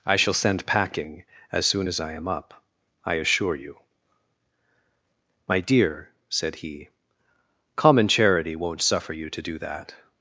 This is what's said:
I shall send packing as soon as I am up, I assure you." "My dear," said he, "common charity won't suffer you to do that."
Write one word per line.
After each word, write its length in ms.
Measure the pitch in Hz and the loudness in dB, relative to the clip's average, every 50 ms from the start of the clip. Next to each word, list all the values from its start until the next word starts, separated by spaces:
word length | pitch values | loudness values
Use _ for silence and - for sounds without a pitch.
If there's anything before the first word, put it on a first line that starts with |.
| _ | _
I 100 | 95 98 | 2 2
shall 180 | 98 - 104 92 | 2 2 0 0
send 320 | - - 107 98 90 - | 2 2 2 0 0 -2
packing 580 | - - 107 98 90 - 82 76 78 78 80 - _ _ - - _ | 0 2 2 2 2 -2 -6 -8 -8 -12 -16 -20 _ _ -20 -16 _
as 140 | - 90 87 | -4 -2 -2
soon 220 | - - 98 95 | 0 0 0 -2
as 140 | 90 90 - | -2 -4 -4
I 140 | 78 78 | -6 -6
am 160 | 80 - 80 92 | -8 -8 -6 -6
up, 340 | 90 76 - _ - - _ _ _ _ _ _ _ _ _ | -6 -6 -8 _ -20 -20 _ _ _ _ _ _ _ _ _
I 100 | 92 87 | -4 -4
assure 420 | 80 78 - - - 104 92 80 | -2 0 0 0 0 0 -2 -4
you." 220 | 67 69 71 69 _ _ _ _ _ _ _ _ _ _ _ _ _ _ _ _ _ _ _ _ _ _ _ _ _ _ _ _ _ _ _ _ _ _ - | -4 -8 -16 -18 _ _ _ _ _ _ _ _ _ _ _ _ _ _ _ _ _ _ _ _ _ _ _ _ _ _ _ _ _ _ _ _ _ _ -2
"My 120 | 95 95 | -2 -2
dear," 500 | 90 - 123 123 101 80 76 73 80 _ _ _ _ _ | 2 2 4 4 4 2 0 -8 -16 _ _ _ _ _
said 280 | - - 80 80 78 | -6 -4 -4 -6 -8
he, 360 | - - 78 73 71 76 _ _ _ _ _ _ _ _ _ _ _ _ _ _ _ _ _ _ | -8 -12 -12 -12 -14 -18 _ _ _ _ _ _ _ _ _ _ _ _ _ _ _ _ _ _
"common 320 | - - 156 143 123 107 104 | 6 8 8 8 8 6 4
charity 480 | - - 110 101 92 85 80 80 80 | 4 4 4 4 4 2 0 -4 -6
won't 260 | 80 87 85 82 78 | -4 -6 -6 -4 -4
suffer 300 | - - 101 87 - - | -2 -2 -2 -2 -4 -8
you 180 | 82 80 78 76 | -10 -10 -10 -10
to 120 | - - | -10 -10
do 160 | 80 87 82 78 | -10 -8 -10 -8
that." 360 | - 78 76 76 69 - - - _ _ _ _ | -8 -10 -10 -12 -12 -16 -20 -20 _ _ _ _